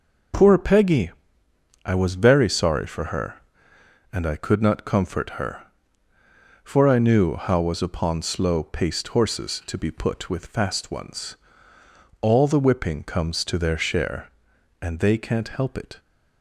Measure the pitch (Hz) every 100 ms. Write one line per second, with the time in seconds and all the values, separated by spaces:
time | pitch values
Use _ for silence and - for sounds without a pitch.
0 | _ _ _ - 196 185 - 202 196 147
1 | 85 - _ _ _ _ _ _ - 92
2 | 92 92 113 143 104 - 85 69 50 -
3 | 78 78 50 - _ _ _ _ _ _
4 | _ 92 80 76 - 107 107 101 - 104
5 | 92 - - - 58 - - _ _ _
6 | _ _ _ _ _ _ - 139 139 123
7 | 117 113 87 60 - 90 85 85 90 -
8 | 87 82 - - 92 82 78 - 87 -
9 | - 117 107 - 52 - - - 82 -
10 | - - - 85 - - 98 - - 62
11 | - - - - _ _ _ _ _ _
12 | _ _ 110 120 143 147 131 123 90 73
13 | - 92 82 - - 87 82 80 - 90
14 | 55 - - _ _ _ _ _ 87 82
15 | 101 113 - 113 110 - 131 - - -
16 | _ _ _ _